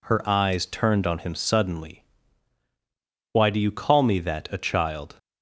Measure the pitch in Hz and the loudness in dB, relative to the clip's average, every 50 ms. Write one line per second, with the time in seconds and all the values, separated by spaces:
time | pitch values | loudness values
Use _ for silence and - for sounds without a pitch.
0 | _ - 117 107 - 104 101 101 98 95 95 90 - - - - - 110 107 101 | _ 0 -2 0 0 0 0 2 2 0 0 -2 -4 -6 -4 0 0 2 2 2
1 | 92 87 85 82 - 87 82 - - - 117 110 104 90 85 80 78 78 - - | 0 0 -2 -2 -6 -8 -8 -6 -4 0 0 0 0 0 -4 -8 -8 -12 -16 -20
2 | _ _ _ _ _ _ _ _ _ _ _ _ _ _ _ _ _ _ _ _ | _ _ _ _ _ _ _ _ _ _ _ _ _ _ _ _ _ _ _ _
3 | _ _ _ _ _ _ _ 113 107 107 101 107 104 104 98 - - - 147 147 | _ _ _ _ _ _ _ 4 4 4 2 2 0 0 -2 -4 2 4 4 4
4 | 135 117 101 92 85 85 78 78 - - 98 95 - - - 92 82 80 78 76 | 6 4 2 0 0 -2 -6 -6 -6 -8 -10 -6 -4 -2 0 0 0 0 -4 -8
5 | 71 71 - _ _ _ _ _ | -10 -12 -16 _ _ _ _ _